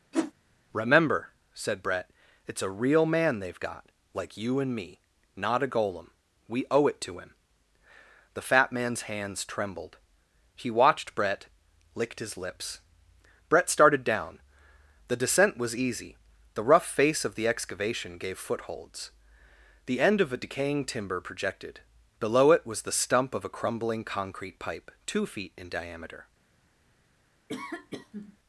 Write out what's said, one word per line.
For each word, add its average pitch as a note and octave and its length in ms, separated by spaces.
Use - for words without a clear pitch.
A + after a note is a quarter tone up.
"Remember," A2+ 580
said G2+ 300
Brett. F#2 280
"It's - 160
a G2 60
real C3 360
man D#3+ 360
they've F2+ 180
got, - 300
like F#2 240
you B2 240
and C3 120
me... F2 280
not A#2 300
a - 20
golem. G2+ 440
We A#2+ 240
owe C#3+ 160
it - 140
to F2+ 180
him." - 160
The G2+ 60
fat C3 300
man's A#2+ 320
hands G2+ 420
trembled. F2 520
He - 160
watched B2+ 420
Brett, G2+ 340
licked A2+ 260
his A2 160
lips. - 420
Brett E3+ 200
started D3+ 360
down. F2 360
The B2 80
descent F3+ 400
was A#2 180
easy. A#2 420
The A2 80
rough D3+ 240
face D3 380
of G#2+ 100
the A2 140
excavation G2+ 680
gave F#2 220
footholds. - 720
The B2 120
end G3 220
of D3 100
a B2 120
decaying C#3 420
timber G2 340
projected; - 640
below B2+ 320
it - 120
was A2 180
the - 140
stump C3 380
of F#2+ 80
a G2 100
crumbling A2+ 520
concrete G2 560
pipe - 320
two G#3 220
feet - 300
in F2+ 120
diameter. E2+ 600